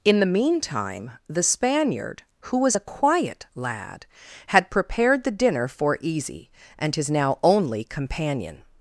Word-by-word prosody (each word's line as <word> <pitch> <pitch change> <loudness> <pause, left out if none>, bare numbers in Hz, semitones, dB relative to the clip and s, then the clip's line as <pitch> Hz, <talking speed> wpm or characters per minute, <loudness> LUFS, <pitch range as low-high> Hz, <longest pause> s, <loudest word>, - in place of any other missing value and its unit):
In 210 0 +6
the 195 - +5
meantime 180 - -1 0.2
the 175 +3 -2
Spaniard, 270 - +1 0.2
who 255 - -2
was 260 -3 +3
a 205 - +3
quiet 285 - 0
lad, - - -8 0.4
had 190 -2 +5
prepared 235 +7 +2
the 265 - -1
dinner 205 - +1
for 145 +2 -1
Easy 160 -3 -6 0.3
and 155 -1 -2
his 150 -2 -2
now 140 -3 +1
only 165 - +3
companion. 140 0 -6
180 Hz, 145 wpm, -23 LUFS, -, 0.4 s, In